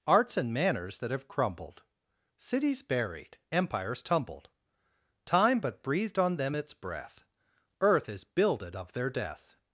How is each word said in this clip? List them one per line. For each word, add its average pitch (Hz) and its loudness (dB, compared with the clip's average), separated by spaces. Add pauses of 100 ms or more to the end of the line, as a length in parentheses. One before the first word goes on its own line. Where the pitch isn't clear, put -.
Arts 214 6
and 120 0
manners 117 -2
that 117 -6
have 135 -6
crumbled; 87 -2 (540)
Cities 269 -2
buried; 107 -4 (140)
empires 127 -2
tumbled: 120 -4 (760)
Time 220 4
but 135 -4
breathed 190 -2
on 180 2
them 143 -2
its 147 -6
breath; - -10 (580)
Earth 190 4
is 104 -8
builded 123 0
of 92 -10
their 123 -2
death. 92 -6 (180)